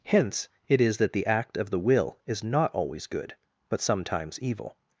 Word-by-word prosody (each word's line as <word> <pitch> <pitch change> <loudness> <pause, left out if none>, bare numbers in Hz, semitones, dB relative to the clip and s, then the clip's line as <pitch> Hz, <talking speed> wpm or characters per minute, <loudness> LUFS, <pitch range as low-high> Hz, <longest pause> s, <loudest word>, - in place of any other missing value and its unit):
Hence - - +2 0.2
it 135 -2 +5
is 110 -3 +4
that 110 -3 +2
the 100 -2 0
act 110 +3 +1
of 105 -2 -2
the 95 - 0
will 125 +7 +3
is 110 -4 -4
not 110 - +2
always - - -4
good, - - -7 0.3
but - - -2
sometimes 85 -3 -1
evil. 125 -3 -6
110 Hz, 190 wpm, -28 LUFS, 95-120 Hz, 0.3 s, it